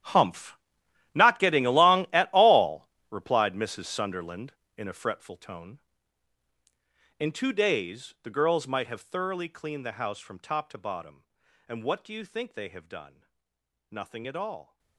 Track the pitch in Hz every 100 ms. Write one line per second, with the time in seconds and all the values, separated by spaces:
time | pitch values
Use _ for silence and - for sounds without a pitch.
0 | - 190 95 - - - _ _ _ _
1 | _ 151 233 233 190 151 123 135 175 185
2 | 180 170 - 190 226 147 85 76 _ _
3 | _ 104 - 120 104 98 107 - 90 -
4 | 101 92 85 90 131 _ _ - 101 -
5 | 117 - - 90 - 87 85 139 _ _
6 | _ _ _ _ _ _ _ _ _ _
7 | _ _ 151 - 269 202 208 131 87 110
8 | - _ 120 113 160 170 131 131 123 117
9 | - 185 185 185 170 - 156 147 123 107
10 | 110 101 - 92 - 151 151 104 104 90
11 | 78 69 _ _ _ _ - 117 113 196
12 | - 214 196 - 247 - 98 92 80 90
13 | 71 71 _ _ _ _ _ _ _ 104
14 | 98 117 123 156 214 120 71 _ _